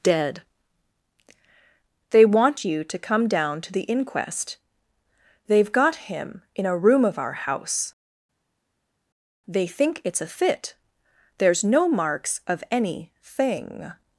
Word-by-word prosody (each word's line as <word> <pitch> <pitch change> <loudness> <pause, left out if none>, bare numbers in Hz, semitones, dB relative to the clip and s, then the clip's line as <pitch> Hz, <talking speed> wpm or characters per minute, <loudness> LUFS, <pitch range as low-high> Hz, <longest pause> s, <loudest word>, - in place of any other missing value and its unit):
"Dead!" 160 -5 +1 1.7
"They 220 0 +10
want 230 +5 +3
you 155 -4 -2
to 180 +3 -8
come 220 +4 0
down 155 -7 -1
to 190 - -12
the 190 -1 -3
inquest. 255 +4 -4 0.9
They've 210 -1 +4
got 315 +7 +2
him 200 - -10
in 195 - -4
a 180 -1 0
room 230 +9 +6
of 205 -4 0
our - - -5
house. - - -3 1.5
They 190 -3 -1
think 285 - -1
it's - - -2
a - - -9
fit 365 - -2 0.6
there's 175 -1 +3
no 285 +12 +4
marks 165 - -1
of 180 -2 -3
any 185 -8 -3
thing." 265 -2 -5
210 Hz, 125 wpm, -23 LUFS, 180-255 Hz, 1.7 s, They